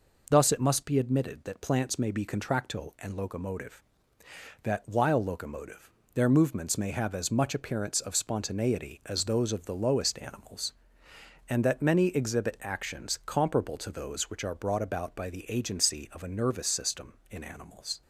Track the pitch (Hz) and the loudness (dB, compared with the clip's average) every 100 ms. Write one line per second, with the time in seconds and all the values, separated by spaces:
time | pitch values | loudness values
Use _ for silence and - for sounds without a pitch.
0 | _ _ - 147 143 135 131 139 - 139 | _ _ 6 6 8 4 2 2 2 2
1 | 123 135 - - - - - 131 127 - | 4 0 0 -8 -10 -8 0 0 2 0
2 | 113 104 101 104 - 127 - 98 71 _ | 0 0 -2 -4 0 -2 0 -8 -8 _
3 | 98 95 98 87 95 92 - - _ _ | -8 -6 -4 -4 -4 -6 -8 -14 _ _
4 | _ _ - - - - 113 104 - 107 | _ _ -20 -18 -18 -8 -2 -2 0 2
5 | 135 143 95 87 76 71 73 - - _ | 6 4 2 -4 -6 -8 -10 -16 -20 _
6 | _ - 123 139 160 87 82 - 98 95 | _ 2 6 8 6 2 -2 -2 -2 -2
7 | 110 95 90 113 139 135 - 113 104 - | -2 -2 0 2 2 0 -2 -4 0 -2
8 | - - - 110 104 98 120 101 - - | -2 -4 -2 -4 -2 0 2 0 -4 -12
9 | - 95 98 113 117 104 82 90 117 135 | -6 -2 2 2 2 -2 -4 -2 2 2
10 | - - - - - - - - _ _ | 0 -4 -12 -14 -18 -10 -10 -10 _ _
11 | - - - - - 120 123 127 147 170 | -20 -20 -20 -20 -2 2 4 4 4 4
12 | 180 147 117 117 110 - 101 95 - - | 4 2 0 0 0 -4 -8 -6 -6 -8
13 | - - - 143 156 139 - 78 - - | -6 -6 -2 0 2 2 0 -8 -8 -8
14 | 67 71 - 107 98 87 101 104 104 90 | -8 -6 -6 -4 -6 -4 -2 0 0 -4
15 | 87 - 92 90 - 117 117 92 - 76 | -4 -6 -8 -8 -4 -2 -2 2 2 0
16 | 71 82 90 95 120 104 - - - - | -12 -10 -6 0 0 0 -2 -2 -4 -6
17 | - - _ 92 - - 87 - - - | -12 -18 _ -12 -10 -12 -14 -14 -10 -10